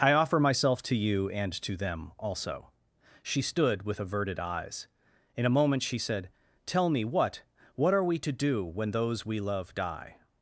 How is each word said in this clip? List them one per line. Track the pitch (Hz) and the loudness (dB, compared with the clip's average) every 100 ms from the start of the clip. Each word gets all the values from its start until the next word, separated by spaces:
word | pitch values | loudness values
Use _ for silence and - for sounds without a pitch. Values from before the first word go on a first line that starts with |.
"I | 139 | 6
offer | 147 160 160 | 4 4 4
myself | 143 127 139 127 | 4 4 2 2
to | - | 0
you | 123 104 98 98 | 0 2 2 0
and | 104 98 85 | -2 -4 -4
to | - 90 | -6 -4
them | 95 82 78 - | -4 -6 -10 -8
also." | 107 92 - 67 - _ _ _ _ - | -6 -6 -6 -8 -12 _ _ _ _ -16
She | - 139 | -4 -2
stood | 131 - 143 98 | -2 2 2 2
with | 101 101 | -2 -4
averted | 95 101 98 87 | -4 -2 -2 -4
eyes. | 87 87 - - - _ _ _ _ | -4 -6 -6 -12 -14 _ _ _ _
In | - | -2
a | 123 131 | 2 4
moment | 147 139 | 4 2
she | - 120 | -2 -4
said, | - 104 92 _ _ _ - | -2 -4 -4 _ _ _ -4
"Tell | 180 175 | 0 2
me | 139 | 0
what | 110 165 113 - _ _ - | 0 0 0 -2 _ _ -16
what | - 160 | 0 2
are | 196 | 4
we | 180 165 | 2 -2
to | - | -4
do | 131 143 117 | -2 0 0
when | 87 87 107 | -2 -4 -2
those | 113 117 113 107 | 0 0 -2 -4
we | 107 | -4
love | 101 98 90 | -2 -4 -4
die?" | - 90 78 - - _ _ | -6 -4 -6 -12 -20 _ _